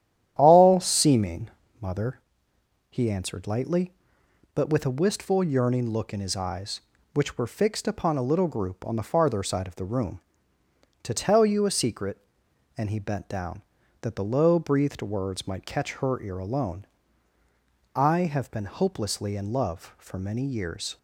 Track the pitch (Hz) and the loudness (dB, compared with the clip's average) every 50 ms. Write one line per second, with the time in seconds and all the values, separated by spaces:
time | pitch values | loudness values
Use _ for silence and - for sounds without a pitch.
0 | _ _ _ _ _ _ _ - 139 156 170 180 185 185 185 180 180 - - - | _ _ _ _ _ _ _ 6 8 10 10 12 10 8 6 4 2 0 0 4
1 | - 156 135 113 104 87 80 - 113 - _ _ _ _ _ _ 107 95 90 98 | 6 6 6 6 4 0 -4 -8 -10 -12 _ _ _ _ _ _ -6 -6 -4 -4
2 | 107 123 - _ _ _ _ _ _ _ _ _ _ _ _ _ _ _ - - | -4 -4 -6 _ _ _ _ _ _ _ _ _ _ _ _ _ _ _ -4 -2
3 | 123 110 104 95 90 - - 95 90 101 104 120 131 143 170 180 185 175 _ _ | -2 0 0 -2 -4 -6 -10 -8 -6 -4 -4 -4 -2 0 0 0 0 -2 _ _
4 | _ _ _ _ _ _ _ _ _ _ _ 151 127 139 151 147 - 139 127 135 | _ _ _ _ _ _ _ _ _ _ _ -2 0 0 0 0 0 -2 0 2
5 | 175 208 - - - - 190 190 185 160 135 131 123 123 123 123 123 113 107 110 | 0 0 0 -2 -2 0 2 2 2 2 2 2 4 4 2 0 0 0 -2 -4
6 | 104 - - 101 98 92 - 101 92 90 90 92 98 - - - _ _ _ _ | -4 -4 -6 -6 -4 -4 -4 -4 -4 -4 -6 -8 -8 -10 -12 -12 _ _ _ _
7 | _ _ _ 147 143 - - - 123 110 - - 202 220 - - - 220 202 - | _ _ _ -2 0 0 -2 -4 -6 -6 -2 0 -2 0 0 -2 -4 -4 -4 0
8 | - 170 151 139 123 127 151 185 185 160 127 117 95 92 92 _ - - 113 113 | 0 0 0 0 0 0 2 2 2 0 0 -4 -4 -4 -6 _ -6 -4 -4 -4
9 | 107 - - 165 160 143 110 98 98 - - 92 92 92 - - 95 90 117 131 | -4 0 2 4 4 4 2 -2 -2 -2 -4 -4 -4 -6 -8 -8 -8 -4 -2 -2
10 | 120 82 - 92 _ _ _ _ _ _ _ _ _ _ _ _ _ _ _ _ | -2 -4 -6 -12 _ _ _ _ _ _ _ _ _ _ _ _ _ _ _ _
11 | - - - - - - 202 226 220 214 208 208 202 202 - - - 120 - - | -8 -8 -6 -4 2 4 4 6 6 4 2 0 0 0 0 0 -2 -2 -4 -4
12 | 101 98 - _ _ _ _ _ _ _ _ _ _ _ _ - 110 98 110 107 | -6 -8 -8 _ _ _ _ _ _ _ _ _ _ _ _ -6 -4 -4 -4 -4
13 | 101 - 104 95 - _ - 95 90 87 - 101 _ _ _ _ _ _ _ _ | -4 -4 -6 -6 -6 _ -8 -6 -6 -6 -10 -12 _ _ _ _ _ _ _ _
14 | - 117 - - 98 104 120 139 160 170 170 175 160 - 143 139 143 143 - - | -8 -8 -4 -4 -4 -2 0 4 4 4 4 2 2 0 0 2 2 0 -2 -6
15 | - 101 104 101 95 98 95 - - - 95 90 - - - 147 - - - - | -8 -6 -4 -4 -4 -4 -4 -6 -6 -8 -8 -8 -10 -6 -6 -4 -4 -6 -6 -4
16 | 143 131 127 - 113 101 90 92 92 98 123 143 135 92 82 101 98 _ _ _ | -2 -2 -2 -2 -4 -8 -8 -8 -6 -4 -4 -4 -2 -4 -6 -10 -14 _ _ _
17 | _ _ _ _ _ _ _ _ _ _ _ _ _ _ _ _ _ _ _ 131 | _ _ _ _ _ _ _ _ _ _ _ _ _ _ _ _ _ _ _ 2
18 | 139 151 165 175 180 165 143 143 117 - - 113 104 98 - - 185 190 - - | 4 4 4 2 0 0 -2 -2 -4 -4 -8 -8 -8 -8 -2 -2 -2 -2 0 -4
19 | 110 101 - - 104 104 101 101 101 101 113 135 123 92 82 92 - - - _ | -4 -4 -4 -4 -4 -4 -4 -4 -4 -4 -2 -2 -2 -2 -4 -8 -14 -20 -20 _
20 | - - - 92 95 101 107 120 135 139 131 110 92 82 82 104 - - - _ | -16 -12 -8 -8 -6 -4 -4 -4 -4 -4 -4 -4 -4 -6 -6 -8 -10 -10 -10 _